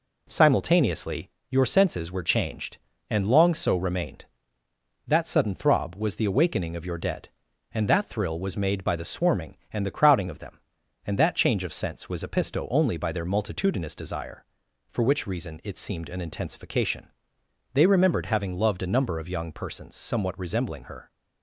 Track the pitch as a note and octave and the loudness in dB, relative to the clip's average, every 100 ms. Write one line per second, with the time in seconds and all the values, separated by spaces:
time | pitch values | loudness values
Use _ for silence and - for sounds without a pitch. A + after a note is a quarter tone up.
0 | _ _ _ - D#3 A2 - F3 A#2 E2 | _ _ _ 4 6 6 4 2 4 0
1 | - D2+ - _ _ B2+ B2+ F#3+ G3 - | -4 -6 -8 _ _ 0 4 4 4 0
2 | E2+ F#2 E2+ A#2 D#2+ A#1+ - - _ _ | -4 -4 -2 -2 -2 -6 -12 -14 _ _
3 | _ A2 G2 C3+ F3 D#3+ - F#2 F2+ F#2 | _ -2 4 6 6 4 2 2 0 -2
4 | D2+ - - _ _ _ _ _ _ _ | -4 -10 -20 _ _ _ _ _ _ _
5 | - D#3 - D#3+ G#2+ F#2 D3 G2 D2+ F#2 | 0 0 4 2 2 0 2 2 0 -4
6 | G#2+ - G#2+ G2 F3 G2 E2 E2 E2+ E2+ | -4 0 0 2 2 0 -2 -4 -6 -4
7 | F2 D#2 - _ _ _ _ A2+ G#2 E3+ | -4 -4 -12 _ _ _ _ -2 2 2
8 | - A2+ F2+ E2 F#2+ F#2 G2 G2 F#2+ E2+ | 0 -2 -2 -2 -4 -2 0 0 -2 -2
9 | E2+ - F3 G#2 D#2+ - _ G#2+ G2 - | -4 0 0 0 -4 -14 _ -4 -4 4
10 | D3+ B2 F#2 D2+ - _ _ _ _ _ | 4 6 2 -6 -14 _ _ _ _ _
11 | - G2+ E3 - D#3 G#2 F2+ - E2+ C#2+ | -4 2 2 2 0 0 -2 -2 -4 -6
12 | - F2 F2 - - F#2 C#2+ C3+ D3 E2+ | -6 -4 -2 -2 -2 -4 0 0 2 0
13 | E2 E2 E2 G2+ - E2+ - C3 D#2 - | -2 -2 0 -2 -2 -2 0 0 -4 -6
14 | E2+ D#2+ B1 - _ _ _ _ _ - | -6 -6 -8 -14 _ _ _ _ _ 0
15 | A#2 C#3+ - F2+ D#2+ D#2 G#2 - - E2+ | 2 0 -2 -4 -4 -6 -6 -2 -2 -2
16 | C#2+ F2+ E2 - F2+ - - B2 G#2+ - | -4 -4 -6 -4 -6 -6 -4 -2 -2 -6
17 | - _ _ _ _ _ _ - F#3 F#3+ | -12 _ _ _ _ _ _ 2 4 6
18 | F#3 G#2+ E2 G#2+ F#2+ F2+ A2 F#2 F2+ A#2 | 4 2 0 -2 0 0 0 0 0 0
19 | B2+ D#2+ D#2+ F2 E2 - F2 - E2+ - | 0 -4 -2 -4 -4 -6 -8 -8 -10 -8
20 | - A#2 F#2+ - F2+ G#2+ C3 D2 B1+ B1+ | -4 -2 -2 -2 -2 0 -2 -6 -10 -14
21 | - _ _ _ | -16 _ _ _